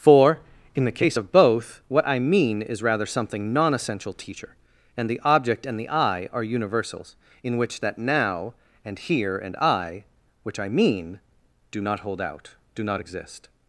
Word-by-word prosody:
For, 145 +1 +9 0.3
in 135 -3 +1
the 120 - 0
case 160 -3 +1
of 110 -5 -4
both, 115 -11 +5
what 150 +3 +2
I 135 -3 +1
"mean" 125 - +2
is 115 0 -7
rather 110 -2 +1
something 105 -3 -4
non 155 +1 +3
essential; 110 -5 -5
teacher - - -14 0.4
and 115 -2 -3
the 120 - -3
object 135 -6 +3
and 110 -4 -6
the 115 - -8
I 95 - 0
are 120 -2 -3
universals, 115 -1 -4 0.3
in 120 -1 -3
which 120 -1 -2
that - - -4
Now 115 - 0 0.3
and 100 -3 -10
Here 105 - -1
and 95 -1 -8
I, 90 +2 0 0.4
which - - -8
I - - -4
"mean," 90 +2 +1 0.5
do 105 - -6
not 105 -2 -3
hold 100 -3 -7
out, - - -9 0.2
do 110 - -6
not 100 -1 -2
exist. - - -13
115 Hz, 180 wpm, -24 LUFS, 105-135 Hz, 0.5 s, For